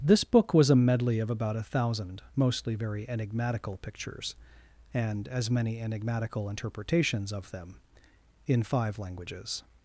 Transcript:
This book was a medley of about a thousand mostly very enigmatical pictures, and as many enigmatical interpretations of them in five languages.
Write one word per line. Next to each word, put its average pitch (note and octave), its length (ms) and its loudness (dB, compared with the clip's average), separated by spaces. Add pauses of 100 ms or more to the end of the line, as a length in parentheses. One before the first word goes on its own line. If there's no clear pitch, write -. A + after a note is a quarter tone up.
This F#3 200 6
book - 280 4
was D3 200 8
a C#3 40 10
medley B2 440 4
of A2 100 -2
about A2+ 260 -2
a A2+ 60 -4
thousand A2 600 -2 (140)
mostly B2 380 0
very G#2+ 340 -6
enigmatical A2+ 680 -4
pictures, - 580 -12 (560)
and G#2+ 360 -2
as B2 220 -4
many A2+ 300 0
enigmatical A2+ 720 -4
interpretations G#2 840 -2
of G2 180 -10
them F2+ 260 -14 (720)
in A#2+ 160 2
five A2 360 -2
languages. F2+ 640 -12 (220)